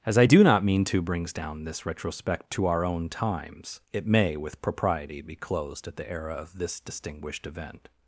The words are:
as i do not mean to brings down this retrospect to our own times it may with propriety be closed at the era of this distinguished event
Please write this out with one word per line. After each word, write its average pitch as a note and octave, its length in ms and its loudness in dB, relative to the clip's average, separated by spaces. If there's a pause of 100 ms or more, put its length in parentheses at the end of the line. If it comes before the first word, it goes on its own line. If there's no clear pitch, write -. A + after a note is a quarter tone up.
as G#2+ 140 2
i B2 80 10
do D3 220 10
not G#2+ 200 6
mean G2 220 4
to F#2+ 160 0
brings E2+ 300 -4
down D#2 320 -8
this D#2 200 -10
retrospect - 680 -6
to G2 140 0
our E2+ 180 0
own E2+ 240 -2
times D#2+ 720 -6 (120)
it G2 140 -4
may G#2 300 4
with D2+ 260 -10
propriety D#2 600 -2
be D#2+ 120 -14
closed D2+ 540 -8
at E2 80 -14
the E2 120 -10
era D#2+ 260 -8
of D#2+ 240 -12
this F2 200 -6
distinguished D2+ 720 -10
event - 400 -14 (200)